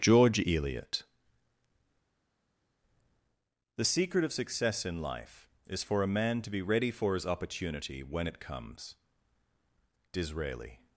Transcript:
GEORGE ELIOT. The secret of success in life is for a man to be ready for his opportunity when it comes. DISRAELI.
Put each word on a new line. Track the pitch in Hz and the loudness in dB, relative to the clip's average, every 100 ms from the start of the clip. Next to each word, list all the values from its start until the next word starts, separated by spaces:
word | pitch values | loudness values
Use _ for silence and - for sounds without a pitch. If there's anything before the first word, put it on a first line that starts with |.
GEORGE | - 117 123 107 87 | 10 10 10 6 2
ELIOT. | 80 71 60 - - - _ _ _ _ _ _ _ _ _ _ _ _ _ _ _ _ _ _ _ _ _ _ _ _ _ _ - | 2 0 -4 -6 -8 -8 _ _ _ _ _ _ _ _ _ _ _ _ _ _ _ _ _ _ _ _ _ _ _ _ _ _ -4
The | |
secret | 117 - 180 185 | 0 0 2 2
of | 160 | 0
success | - 120 - 117 104 92 | -2 -6 -2 -2 0 -4
in | 85 | -4
life | 73 60 57 - - _ - | -4 -6 -12 -20 -20 _ -10
is | 92 | -8
for | - 104 | 0 2
a | 98 | 2
man | 101 113 117 | 2 0 -2
to | 107 | -4
be | 101 | -6
ready | 92 110 123 | 0 0 0
for | - 104 | -2 -2
his | 92 90 | 0 -2
opportunity | 87 87 - 90 76 - 67 | -4 -4 -4 -4 -4 -8 -10
when | 67 80 | -6 -4
it | 85 - | -4 -6
comes. | - 71 55 50 - - _ _ _ _ _ _ _ _ _ _ _ | -12 -10 -12 -14 -18 -18 _ _ _ _ _ _ _ _ _ _ _
DISRAELI. | 92 80 78 73 60 58 - _ | -4 -4 -2 -4 -6 -10 -16 _